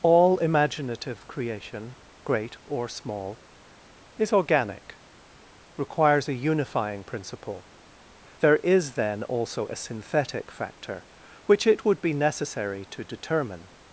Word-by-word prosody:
All 175 +2 +7
imaginative 145 - 0
creation, 115 -1 -8 0.3
great 110 +3 -2
or 120 -5 -4
small, 100 -1 -8 0.8
is 220 +1 0
organic, 140 - +2 0.8
requires 150 -2 +3
a 145 - -1
unifying 125 -7 -1
principle: - - -10 0.8
there 150 -1 +7
is 180 -7 +3
then 105 +1 -2
also 120 -2 -3
a - - -8
synthetic 120 +5 -3
factor, - - -9 0.4
which 205 +3 +6
it 220 - +5
would 205 -2 +3
be 165 -2 +1
necessary 130 -10 -2
to - - -9
determine. 125 - -4
140 Hz, 110 wpm, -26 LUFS, 110-160 Hz, 0.8 s, All